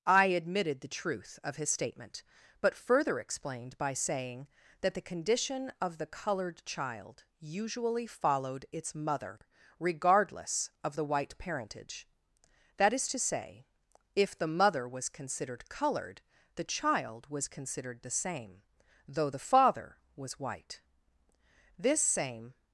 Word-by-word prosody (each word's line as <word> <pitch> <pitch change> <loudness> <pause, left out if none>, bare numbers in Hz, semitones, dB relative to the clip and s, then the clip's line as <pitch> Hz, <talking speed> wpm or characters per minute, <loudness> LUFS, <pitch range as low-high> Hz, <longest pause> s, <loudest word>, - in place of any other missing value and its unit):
I 195 +1 +10
admitted 175 -4 0
the 140 - -10
truth - - -5
of - - -5
his 150 -1 -1
statement, - - -2 0.4
but - - +4
further 265 +4 +3
explained 130 -2 -7
by 140 -2 -1
saying, 130 +1 -2 0.3
that 190 -1 +1
the 185 0 -8
condition 250 - 0
of 175 -3 -3
the 155 - -5
colored 185 -1 -3
child 110 -8 -7
usually 225 +8 -3
followed 135 -8 0
its 160 -1 -6
mother, 150 -3 -3 0.4
regardless 180 +4 +3
of 155 -1 -4
the 155 - 0
white 145 -1 -1
parentage; 145 - -8 0.7
that 200 +4 +7
is 270 +1 +2
to 265 - -2
say, 240 - -1 0.5
if 200 -1 +3
the 170 - 0
mother 170 -6 +4
was 130 0 -4
considered 135 -3 -7
colored, 295 +1 -2 0.3
the - - -4
child 125 - 0
was 145 -1 -2
considered 130 -3 -8
the 125 - -12
same, 115 - -2 0.4
though 150 +1 0
the 140 -1 -8
father 260 -4 +6 0.2
was 135 -2 -9
white. 120 - -8 1.0
This 285 +6 +4
same 120 - +2
155 Hz, 135 wpm, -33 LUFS, 130-200 Hz, 1.0 s, I